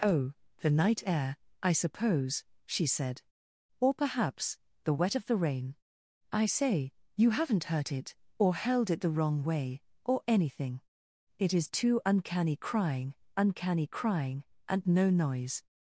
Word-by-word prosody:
"Oh, 145 -10 +2 0.2
the 155 - +1
night 195 +10 +4
air, 145 -7 -1 0.2
I 185 -2 +3
suppose," 160 - +1 0.2
she 170 - 0
said, 130 -1 0 0.6
"or 260 +2 +5
perhaps 285 +1 -1 0.3
the 155 - +2
wet 175 - +1
of 260 - -3
the 240 - +3
rain." 135 -8 -1 0.6
"I 215 +1 +2
say, 200 - +1 0.2
you 225 +3 +6
haven't 220 - +1
hurt 155 -2 -2
it, 135 -1 -6 0.2
or 185 -4 +5
held 245 -1 +1
it 170 - 0
the 170 - +1
wrong 155 -2 +1
way, 140 -4 -2 0.2
or 255 +1 +1
anything; 140 - +1 0.6
it 190 -2 +1
is 170 -3 +2
too 240 -1 +2
uncanny 175 -5 +2
crying 140 - -2 0.2
uncanny 180 -5 +1
crying 145 - -2 0.2
and 190 0 -1
no 185 +2 +5
noise. 130 -7 0
170 Hz, 145 wpm, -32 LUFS, 140-205 Hz, 0.6 s, you